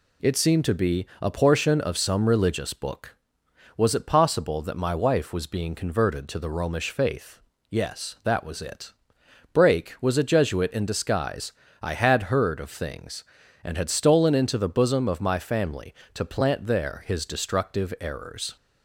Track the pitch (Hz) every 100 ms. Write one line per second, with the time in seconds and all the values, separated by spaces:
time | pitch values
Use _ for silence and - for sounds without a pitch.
0 | _ _ 127 135 160 160 143 90 92 87
1 | - - 101 - 139 147 151 151 - -
2 | - 98 110 113 92 82 67 - 67 -
3 | - _ _ _ _ _ - - 110 -
4 | - 151 165 - 80 78 85 87 87 85
5 | 123 107 78 - 80 90 82 80 90 82
6 | 110 73 71 - 80 80 87 82 - -
7 | 127 - - - _ _ _ 107 95 -
8 | - - 107 113 78 78 78 - - _
9 | _ _ _ - _ 156 175 85 - -
10 | 127 131 139 160 139 95 90 113 104 104
11 | - 101 65 50 - _ _ _ - 76
12 | 123 127 92 135 101 76 71 - 80 50
13 | 50 - - _ _ _ - 87 85 -
14 | 151 160 160 139 127 117 98 123 123 135
15 | 123 90 98 92 - 113 92 67 - _
16 | - - - - 135 - 98 107 71 -
17 | - 90 - 71 - 95 - 101 92 90
18 | 82 65 - - - - _ _